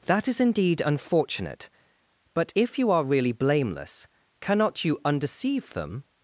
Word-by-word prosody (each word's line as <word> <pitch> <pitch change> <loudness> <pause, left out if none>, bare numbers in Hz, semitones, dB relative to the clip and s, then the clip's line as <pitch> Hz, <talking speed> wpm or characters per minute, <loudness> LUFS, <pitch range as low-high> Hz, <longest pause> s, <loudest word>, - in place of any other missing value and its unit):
"'That 190 +7 +2
is 255 -2 -1
indeed 205 -9 +3
unfortunate; 150 +2 -1 0.6
but 165 0 -1
if 240 +6 +2
you 250 -5 +3
are 165 -4 +4
really 135 -3 +2
blameless, 135 - -1 0.3
cannot 210 +1 +1
you 155 -3 0
undeceive 145 - -1
them?' 90 - -8
165 Hz, 135 wpm, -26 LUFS, 140-215 Hz, 0.6 s, are